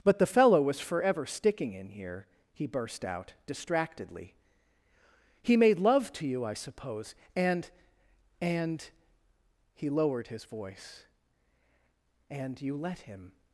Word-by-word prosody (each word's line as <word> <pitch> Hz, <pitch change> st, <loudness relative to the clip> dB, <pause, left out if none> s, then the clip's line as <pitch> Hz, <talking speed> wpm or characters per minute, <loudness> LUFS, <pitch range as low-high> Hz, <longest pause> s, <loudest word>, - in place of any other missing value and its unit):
But 200 Hz, 0 st, +5 dB
the 185 Hz, -, +7 dB
fellow 250 Hz, -, +8 dB
was 140 Hz, 0 st, 0 dB
forever 170 Hz, -1 st, 0 dB
sticking 210 Hz, -, 0 dB
in 95 Hz, 0 st, -13 dB
here, 95 Hz, -1 st, -12 dB, 0.3 s
he 150 Hz, -, -5 dB
burst 115 Hz, -5 st, -6 dB
out, 90 Hz, +1 st, -8 dB
distractedly. 160 Hz, +3 st, -5 dB, 1.1 s
He 240 Hz, -1 st, +5 dB
made 220 Hz, -5 st, +7 dB
love 240 Hz, +5 st, +4 dB
to 155 Hz, -, -6 dB
you, 125 Hz, -2 st, -3 dB
I 105 Hz, -3 st, -4 dB
suppose 110 Hz, -3 st, -10 dB, 0.2 s
and, 180 Hz, -2 st, +1 dB, 0.7 s
and... 165 Hz, -2 st, -2 dB, 0.8 s
He 150 Hz, -, -5 dB
lowered 145 Hz, -5 st, 0 dB
his 115 Hz, -2 st, -11 dB
voice. 95 Hz, -4 st, -13 dB, 1.2 s
And 130 Hz, -3 st, -8 dB
you 140 Hz, 0 st, -5 dB
let 175 Hz, +4 st, -6 dB
him. 95 Hz, -3 st, -17 dB
145 Hz, 130 wpm, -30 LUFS, 110-180 Hz, 1.2 s, fellow